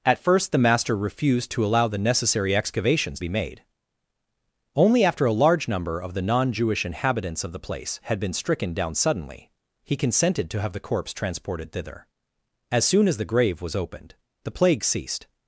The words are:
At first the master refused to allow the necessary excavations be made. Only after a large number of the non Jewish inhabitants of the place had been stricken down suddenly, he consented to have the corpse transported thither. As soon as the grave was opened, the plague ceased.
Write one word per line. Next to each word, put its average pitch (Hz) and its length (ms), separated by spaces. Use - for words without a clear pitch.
At 127 160
first 185 320
the 151 60
master 120 400
refused 120 540
to 113 140
allow 113 220
the 104 120
necessary 104 560
excavations 104 640
be 87 100
made. 87 340
Only 214 280
after 165 220
a 117 80
large 147 340
number 87 320
of 90 140
the 92 80
non 120 320
Jewish 110 320
inhabitants 92 580
of 87 80
the 82 80
place - 440
had 110 160
been 92 140
stricken 110 400
down 82 220
suddenly, 78 560
he 143 140
consented 123 540
to 104 100
have 104 100
the 95 80
corpse - 340
transported 85 600
thither. - 340
As 123 140
soon 202 260
as 147 80
the 104 80
grave 104 380
was 85 120
opened, - 400
the - 60
plague 175 340
ceased. - 420